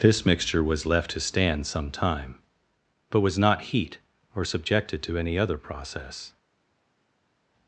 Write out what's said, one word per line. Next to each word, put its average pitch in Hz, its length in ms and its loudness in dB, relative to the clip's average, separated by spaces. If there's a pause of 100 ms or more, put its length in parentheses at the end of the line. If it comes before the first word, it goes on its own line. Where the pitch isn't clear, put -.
This 110 240 6
mixture 87 380 2
was 78 240 0
left 82 240 2
to - 80 -6
stand 78 480 0
some 73 240 -4
time, 71 480 -2 (720)
but 113 80 4
was 95 180 2
not 101 240 4
heat - 380 -4 (360)
or 95 80 -2
subjected 90 600 -2
to 85 160 -4
any 85 200 -2
other 90 200 0
process. - 760 -12 (1400)